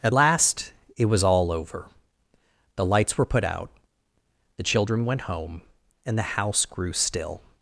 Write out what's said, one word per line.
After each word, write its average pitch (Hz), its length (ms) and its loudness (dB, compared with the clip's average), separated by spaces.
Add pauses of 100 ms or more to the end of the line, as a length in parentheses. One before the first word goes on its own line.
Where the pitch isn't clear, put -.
At 117 120 2
last 151 600 2 (240)
it 113 100 2
was 104 180 2
all 90 260 4
over. 82 360 -6 (880)
The 95 80 0
lights 104 320 2
were 131 80 2
put 117 180 0
out, 85 280 -6 (840)
the - 60 -8
children 113 420 0
went 131 180 -2
home, 82 400 -8 (420)
and 110 120 -2
the 107 40 0 (160)
house 104 280 -2
grew 90 280 -6
still. - 480 -6 (200)